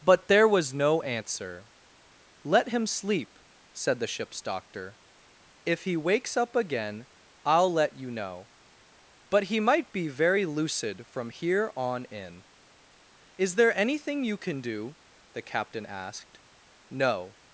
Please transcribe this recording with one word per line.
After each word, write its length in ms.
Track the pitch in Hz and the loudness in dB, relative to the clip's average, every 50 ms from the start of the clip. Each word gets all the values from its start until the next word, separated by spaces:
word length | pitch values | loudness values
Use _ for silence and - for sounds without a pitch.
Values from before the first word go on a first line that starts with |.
But 260 | 147 180 185 175 - | 8 6 6 6 6
there 200 | - 196 208 220 | 4 6 6 8
was 260 | 220 202 185 156 131 135 | 8 6 4 2 0 -2
no 280 | 143 143 147 160 165 147 | 2 2 4 4 2 0
answer. 640 | 139 120 113 107 - - - 101 92 87 90 101 - _ _ _ _ _ _ _ _ _ _ _ _ _ _ _ | -2 -4 -4 -6 -8 -10 -8 -8 -10 -12 -14 -18 -20 _ _ _ _ _ _ _ _ _ _ _ _ _ _ _
"Let 260 | 143 175 233 262 | 2 2 2 2
him 180 | - 214 240 226 | 2 -2 -2 -2
sleep," 520 | - - - - 196 214 165 110 _ _ - _ _ _ _ _ _ _ | -2 -4 -6 -2 0 0 0 -2 _ _ -20 _ _ _ _ _ _ _
said 260 | - - 151 127 120 | -4 -2 -2 0 0
the 80 | 117 | -2
ship's 340 | - - - 110 - - - | -4 -4 -8 -8 -8 -10 -10
doctor. 560 | - - 98 92 - _ - 101 92 95 110 _ _ _ _ _ _ _ _ _ - _ _ _ _ | -8 -6 -6 -6 -8 _ -12 -12 -12 -12 -14 _ _ _ _ _ _ _ _ _ -20 _ _ _ _
"If 180 | 170 170 - - | -4 -4 -2 -2
he 140 | 190 175 | -2 -2
wakes 400 | 160 151 175 202 247 - - - | 0 2 2 0 0 0 -2 -2
up 180 | 240 240 240 - | -2 -2 0 0
again, 520 | 240 233 160 139 117 107 104 104 107 123 _ _ _ _ _ _ _ _ | -2 -2 0 -2 -4 -4 -4 -8 -10 -14 _ _ _ _ _ _ _ _
I'll 280 | 147 156 170 185 185 | 2 4 4 4 4
let 260 | 170 160 151 - - | 4 2 0 0 -2
you 120 | 139 131 127 | -8 -10 -8
know. 380 | 120 113 101 95 90 90 101 _ _ _ _ _ _ _ _ _ _ _ _ _ _ _ _ _ | -6 -6 -6 -8 -10 -12 -16 _ _ _ _ _ _ _ _ _ _ _ _ _ _ _ _ _
But 160 | 190 208 202 | 2 2 2
he 140 | 170 220 220 | 2 -2 2
might 320 | 214 233 285 339 269 - | 4 4 4 2 0 -4
be 160 | - 196 170 | -6 -4 -4
very 380 | 151 131 127 160 175 190 202 196 | -4 0 2 2 4 4 2 0
lucid 600 | 160 147 151 160 156 - - - 107 98 92 117 | 0 -2 -2 -2 -2 -4 -4 -6 -6 -6 -8 -14
from 240 | _ - 131 117 117 | _ -8 -8 -8 -8
here 420 | - - 165 170 180 202 220 214 - | -10 -4 -2 0 0 0 0 -2 -4
on 300 | 131 127 127 123 123 123 | -6 -4 -4 -4 -6 -8
in." 400 | - 110 104 95 87 87 90 _ _ _ _ _ _ _ _ _ _ _ _ _ _ _ _ _ _ _ | -10 -12 -14 -12 -14 -16 -18 _ _ _ _ _ _ _ _ _ _ _ _ _ _ _ _ _ _ _
"Is 180 | - 190 190 175 | -2 -2 0 4
there 200 | 208 233 226 - | 4 4 4 4
anything 480 | - 208 240 294 294 - 294 285 285 262 | 2 0 0 0 -2 -4 -4 -4 -2 -2
you 140 | 220 208 | -2 -4
can 240 | - - 185 151 135 | -4 -4 -6 -6 -4
do?" 340 | 120 120 110 104 107 127 156 _ _ _ _ _ _ _ - | -4 -6 -6 -6 -6 -8 -12 _ _ _ _ _ _ _ -12
the 80 | 120 | -12
captain 440 | - - - 117 107 - - 113 104 | -10 -4 -4 -4 -4 -4 -8 -12 -10
asked. 540 | - 101 95 92 98 - - - _ - - _ _ _ _ _ _ _ _ _ _ | -10 -10 -10 -10 -10 -12 -14 -18 _ -20 -20 _ _ _ _ _ _ _ _ _ _
"No. 460 | 135 131 135 127 110 92 90 95 - _ _ _ | -4 0 0 0 0 -2 -6 -12 -16 _ _ _